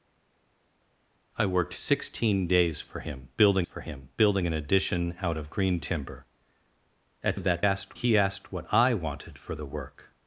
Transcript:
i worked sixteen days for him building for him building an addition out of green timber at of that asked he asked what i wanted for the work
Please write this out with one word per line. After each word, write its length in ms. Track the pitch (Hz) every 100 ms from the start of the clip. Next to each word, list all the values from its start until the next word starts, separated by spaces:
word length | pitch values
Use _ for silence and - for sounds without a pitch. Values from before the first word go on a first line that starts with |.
| _ _ _ _ _ _ _ _ _ _ _ _ _
i 120 | - 104
worked 260 | 90 87
sixteen 720 | - - 139 - - 110 98 87
days 320 | 90 87 78
for 200 | - 76
him 300 | 78 69 65 -
building 300 | 101 95
for 200 | 87 -
him 300 | 78 67 65 -
building 300 | 104 98 87
an 60 |
addition 640 | 80 76 95 - 90 87 85
out 160 | 90 80
of 120 | 76
green 300 | - 95 90
timber 460 | - 82 65 65 _ _ _ _ _ _ _ _ _ _
at 140 | 107
of 80 | 98
that 220 | 90 85
asked 360 | 101 98 -
he 240 | - 123 104
asked 360 | 98 - -
what 180 | 90 85
i 220 | 107 127
wanted 460 | 110 78 71 - 73
for 160 | -
the 100 | 76
work 500 | 71 73 65 - - _